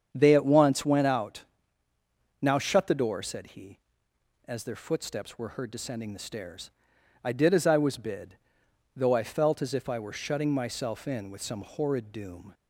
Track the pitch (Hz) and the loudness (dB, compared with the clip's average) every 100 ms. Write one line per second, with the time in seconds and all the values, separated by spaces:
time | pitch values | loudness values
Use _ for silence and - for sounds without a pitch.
0 | _ 131 147 147 139 147 143 135 147 143 | _ 4 6 8 8 6 6 4 2 2
1 | 139 127 104 - - _ _ _ _ _ | 2 0 -4 -12 -20 _ _ _ _ _
2 | _ _ _ _ 143 139 - 196 - 143 | _ _ _ _ 0 0 4 2 4 0
3 | 117 92 - 107 92 - 98 104 _ _ | 0 -2 -8 -10 -12 -18 -18 -20 _ _
4 | _ _ _ _ - 120 - 107 - 160 | _ _ _ _ -12 -10 -8 -12 -4 -4
5 | - 110 101 - 110 - 120 117 - 117 | -4 -10 -10 -10 -10 -8 -10 -10 -8 -8
6 | 110 101 - 113 90 82 - _ _ _ | -8 -10 -10 -10 -12 -14 -18 _ _ _
7 | _ _ 123 123 160 185 170 156 147 123 | _ _ -6 4 4 6 4 4 2 -2
8 | 113 98 92 _ _ _ _ _ _ - | -8 -10 -12 _ _ _ _ _ _ -2
9 | 127 120 107 - 151 151 135 131 - 120 | 2 2 0 0 2 2 -2 -4 -4 -8
10 | 104 - - 147 151 139 120 - 123 107 | -8 -12 -6 -2 0 0 -4 -6 -6 -6
11 | 147 127 98 98 - 107 92 - 147 135 | -8 -8 -8 -12 -10 -10 -10 -4 -2 -2
12 | 107 107 98 82 90 _ | -4 -12 -12 -14 -18 _